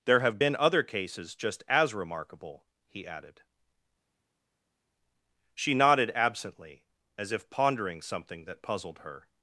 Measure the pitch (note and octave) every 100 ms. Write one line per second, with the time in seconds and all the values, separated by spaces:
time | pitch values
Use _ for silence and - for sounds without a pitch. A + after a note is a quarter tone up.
0 | - B2 B2 G#2 C#3+ C#3 D#3 E3+ - G#2
1 | F#2 - E2+ - A2 - - C3+ D#3 G#2+
2 | E2+ E2 D#2 D#2+ E2 D2 _ _ _ G2
3 | F2 D#2+ D2 _ _ _ _ _ _ _
4 | _ _ _ _ _ _ _ _ _ _
5 | _ _ _ _ _ - - C3 C#3 C#3
6 | A2+ A#2 A#2 A2+ G#2 - D#2+ C#2 _ _
7 | _ - G2+ A2 - - C#3 B2+ F#2+ E2
8 | - F#2 - E2+ D#2+ E2+ - G2+ F2+ D#2
9 | D#2 C#2 _ _